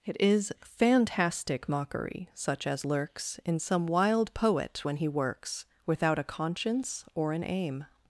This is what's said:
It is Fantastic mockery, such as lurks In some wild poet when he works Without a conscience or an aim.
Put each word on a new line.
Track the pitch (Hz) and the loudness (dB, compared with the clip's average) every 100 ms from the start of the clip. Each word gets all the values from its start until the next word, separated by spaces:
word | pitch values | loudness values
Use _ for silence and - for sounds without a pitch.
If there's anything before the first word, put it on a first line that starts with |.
It | - - | -8 2
is | 202 208 202 - | 4 4 2 -10
Fantastic | - - 233 254 226 - 175 - - 131 - | -14 2 6 6 4 4 2 2 -4 -4 -2
mockery, | 143 143 - - - 180 | -2 -2 -4 -6 -8 -12
such | - - 139 | -6 -4 -2
as | 143 139 143 | -2 -2 0
lurks | 143 147 - - - | -2 -2 -8 -10 -8
In | - 165 | -2 -2
some | - 180 170 | 0 0 2
wild | 170 202 226 220 | 2 4 2 0
poet | - 226 170 - - | 2 2 2 -2 -6
when | 147 147 | -4 -2
he | 156 | 0
works | 147 131 - - - - _ - | 2 0 -2 -10 -12 -14 _ -2
Without | 160 165 147 | 0 2 0
a | |
conscience | 143 - 160 175 220 247 262 - - - | -4 -4 -4 -2 -2 -2 -2 -10 -8 -4
or | 156 | -2
an | 160 - | -2 -2
aim. | 185 170 135 143 _ | -2 -4 -6 -10 _